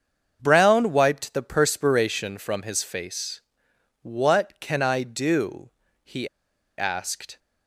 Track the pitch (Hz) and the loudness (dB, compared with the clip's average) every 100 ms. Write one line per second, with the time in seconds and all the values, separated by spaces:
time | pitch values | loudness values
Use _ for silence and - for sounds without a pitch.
0 | _ _ _ _ 135 160 196 220 233 139 | _ _ _ _ 4 6 8 4 2 2
1 | 139 143 - 139 123 151 151 - 139 127 | 2 0 -6 -8 -4 0 0 2 2 2
2 | 110 - 104 98 - 101 101 98 - 95 | 0 -2 -8 -10 -6 -6 -4 -8 -6 -8
3 | 90 - - - _ _ _ _ _ _ | -8 -10 -12 -14 _ _ _ _ _ _
4 | 123 117 139 185 196 _ - 147 131 131 | -12 -2 2 2 0 _ -6 -2 0 -2
5 | 123 113 143 165 98 - 92 _ _ _ | -4 -4 -2 0 -2 -8 -20 _ _ _
6 | _ 131 117 _ _ _ _ - 98 90 | _ -10 -10 _ _ _ _ -6 -4 -4
7 | - - - - _ _ | -8 -12 -14 -20 _ _